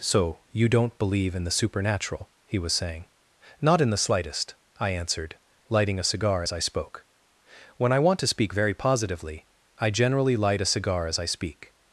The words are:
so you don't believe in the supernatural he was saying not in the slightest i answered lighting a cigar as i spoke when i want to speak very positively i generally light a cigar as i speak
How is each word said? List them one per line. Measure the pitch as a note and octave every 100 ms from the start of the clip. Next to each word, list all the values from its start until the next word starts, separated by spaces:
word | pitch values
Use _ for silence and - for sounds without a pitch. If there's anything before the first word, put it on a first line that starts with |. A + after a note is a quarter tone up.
so | - A2 E2+ - _
you | A2 A2+
don't | A#2 A#2 -
believe | G2+ G2+ F#2+
in | F2+
the | F2
supernatural | - G#2+ G2+ G2+ G2+ - - - _ _
he | G2+
was | E2+
saying | - F2 E2 - _ _ _ - -
not | D3 F3
in | B2+
the | G#2
slightest | - G2+ D#2 - - - _ -
i | G2+
answered | F2+ F2 - E2 - _ _ _
lighting | A2 G2+ F#2+
a |
cigar | F2 F#2+ G#2 F#2
as | E2+
i | F2
spoke | - F2+ E2 - _ _ _ _ _ - - -
when | B2
i | C3+
want | E3 F#3+
to | B2
speak | - G#2
very | G2+ G#2
positively | F#2+ C3 C3 G#2 F2 D#2+ D#2 _ _ _ -
i | A2
generally | G2+ A#2+ C3+ C3+ A#2
light | G#2 G2+
a |
cigar | G2 A2 G2 F2+ E2
as | D#2+
i |
speak | E2+ - E2 - - _ _